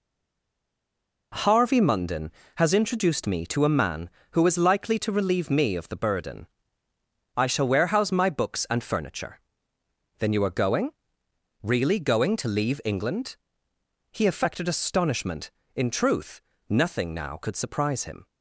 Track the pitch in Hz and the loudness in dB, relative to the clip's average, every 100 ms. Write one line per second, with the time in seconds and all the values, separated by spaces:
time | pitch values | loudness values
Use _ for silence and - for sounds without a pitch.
0 | _ _ _ _ _ _ _ _ _ _ | _ _ _ _ _ _ _ _ _ _
1 | _ _ _ - - 220 240 254 175 101 | _ _ _ -2 4 4 6 4 4 2
2 | 87 82 78 _ - - 165 190 220 233 | -2 -4 -6 _ -20 0 2 4 2 0
3 | 175 151 - 90 82 147 147 147 98 78 | 0 0 -2 -4 -2 0 2 4 0 -2
4 | 85 _ _ - 175 175 175 202 - 226 | -10 _ _ 2 2 4 2 2 0 -2
5 | - 202 190 185 160 143 127 90 - 101 | 0 -2 0 0 2 2 2 -2 -6 -4
6 | 110 95 76 52 - _ _ _ _ _ | -2 -2 -6 -12 -16 _ _ _ _ _
7 | _ _ _ - 131 - 131 135 170 208 | _ _ _ -2 0 0 2 4 4 2
8 | 202 185 190 143 107 - - 120 - 95 | 2 2 0 0 -4 -4 -2 -4 -2 -4
9 | 69 - - - _ _ _ _ _ _ | -4 -10 -12 -14 _ _ _ _ _ _
10 | _ _ 107 104 101 87 98 127 269 _ | _ _ 0 2 0 0 0 2 -2 _
11 | _ _ _ _ _ _ 101 123 135 208 | _ _ _ _ _ _ -2 0 2 0
12 | 131 113 147 220 117 101 110 143 107 101 | 2 2 2 0 0 0 0 -2 -2 -2
13 | 107 202 262 - _ _ _ _ _ _ | -2 -4 -8 -14 _ _ _ _ _ _
14 | _ - 208 - - - 175 165 - 190 | _ 0 0 2 -2 -2 -4 -4 -2 0
15 | 170 120 92 78 - _ _ - 123 - | 0 0 -4 -6 -10 _ _ -4 -2 0
16 | 262 233 - - _ _ _ 110 170 - | 0 0 -4 -20 _ _ _ 0 0 -2
17 | 85 82 71 80 - - - - 147 131 | -6 -6 -8 -8 -8 -6 -8 -4 -4 -4
18 | - - - _ | -8 -12 -20 _